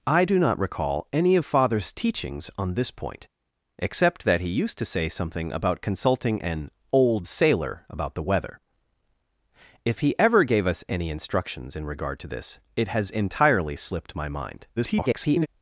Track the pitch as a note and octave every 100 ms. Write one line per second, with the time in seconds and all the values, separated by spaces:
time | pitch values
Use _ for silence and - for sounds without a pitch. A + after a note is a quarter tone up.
0 | - D#3+ F#3 F#3+ D3 - F#2+ - D2 D2
1 | - D3+ F3+ F#3 - C#3 C3 A2 - -
2 | A#3 - C#2+ C#2+ - - F#2 F2+ B2+ -
3 | A#1+ - - _ _ _ _ - - -
4 | F3 - A2 E2+ F2+ G2 A3 - A2+ F#2
5 | E2 - E2+ E2+ E2 E2 F#2 E2+ - F#2+
6 | C3+ B2+ A#2 A2 F2 D#2+ D2 _ _ C3+
7 | B2+ A2 F2 - D#3+ G#2 C#2+ - _ D#2
8 | D2 - D#2+ G2 - - _ _ _ _
9 | _ _ _ _ _ _ - _ A#2 A#2
10 | D3 - A3+ A3+ C#3+ A2 F#2 F2 - F2+
11 | E2 D2+ - F#2 - - C2 D#2 D2+ D2
12 | C#2+ C#2 D2+ B1+ - - _ - A2 A#2
13 | G2+ G#2+ G2+ - D3+ A2 D#2 D2 - F2
14 | - D#2+ D2 C#2+ A1 - - - A#2 G#3+
15 | - - - D3 D#3+ _